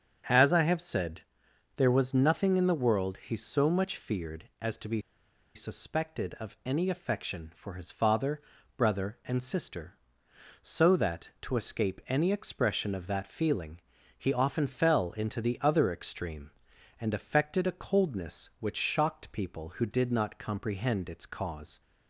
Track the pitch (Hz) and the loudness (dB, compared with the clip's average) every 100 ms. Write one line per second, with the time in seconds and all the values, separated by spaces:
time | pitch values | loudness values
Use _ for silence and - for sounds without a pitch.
0 | _ _ - 123 139 170 156 175 - 107 | _ _ 2 6 6 6 2 0 0 -2
1 | 85 82 _ _ _ _ _ - 131 127 | -2 -8 _ _ _ _ _ 2 4 4
2 | 127 131 139 165 196 185 180 160 123 104 | 2 4 4 2 2 2 2 2 2 2
3 | 95 92 - 110 - - 147 180 190 - | 0 -6 -6 -6 -2 2 2 2 0 -6
4 | - 98 82 80 - _ 113 - 107 110 | -4 -4 -4 -10 -14 _ -6 -6 -4 -4
5 | - _ _ _ _ - - - - 156 | -6 _ _ _ _ -10 -6 -6 -2 -4
6 | 160 - 92 - 107 - 127 147 185 180 | -4 -6 -6 -6 -12 -8 -4 -2 -2 -4
7 | - 107 - 90 80 - - 90 87 - | -4 -4 -6 -8 -12 -12 -10 -10 -10 0
8 | 110 110 135 151 _ - _ - 113 95 | 4 4 2 -4 _ -20 _ 0 2 2
9 | 98 - - 123 - 180 - 87 80 _ | -4 -6 -4 -2 0 -2 -4 -8 -10 _
10 | _ _ _ - - - - - 165 185 | _ _ _ -20 -20 -16 -8 4 6 6
11 | 98 85 - _ - 123 - - 101 90 | 2 0 -12 _ -2 -2 0 0 0 -2
12 | - 135 175 202 - - 117 - 104 98 | -2 0 2 0 -4 0 0 0 -4 -4
13 | 90 98 98 - 160 110 80 82 _ _ | -2 -4 -4 -2 0 0 -2 -12 _ _
14 | _ _ 135 123 135 - 139 - 165 143 | _ _ -2 2 0 0 -4 2 4 4
15 | 90 107 110 - 113 120 147 156 110 87 | 2 -2 -4 0 -2 2 2 4 2 0
16 | - - 87 78 71 _ _ _ - _ | -6 -4 -6 -6 -12 _ _ _ -20 _
17 | 110 101 - 147 - 185 185 - - 196 | -4 -4 0 0 2 0 -2 -4 0 2
18 | 185 110 82 - - _ 110 - 117 - | 2 -2 -6 -8 -10 _ -6 -2 -2 0
19 | 156 - - - 92 - 78 - 110 127 | 0 -2 -10 -6 -6 -6 -12 -4 0 0
20 | 127 117 107 - - 104 110 98 123 104 | 0 0 -2 -6 -6 -4 -4 -2 -2 -2
21 | 87 85 - - 90 76 76 - _ _ | -4 -8 -10 -4 -6 -6 -12 -16 _ _